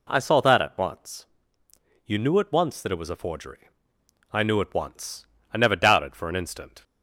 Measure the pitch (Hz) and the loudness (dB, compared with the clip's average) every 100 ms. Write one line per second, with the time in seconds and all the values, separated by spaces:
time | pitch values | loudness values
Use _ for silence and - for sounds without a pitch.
0 | - 139 - 151 135 120 73 - 92 - | -2 -4 2 2 6 4 2 -4 -4 -6
1 | - - _ _ _ _ _ _ _ _ | -18 -20 _ _ _ _ _ _ _ _
2 | - 104 123 196 196 156 170 - 104 90 | -6 -2 0 0 2 0 0 -4 -6 -6
3 | 80 85 90 78 - - _ _ _ _ | -6 -8 -8 -8 -12 -20 _ _ _ _
4 | _ _ _ 107 107 107 90 87 71 - | _ _ _ -2 0 0 0 -4 -6 -14
5 | - - _ _ _ 110 120 95 107 92 | -16 -16 _ _ _ 0 2 4 6 6
6 | 71 - 85 90 85 - - - _ _ | 2 -8 -6 -4 -6 -12 -16 -20 _ _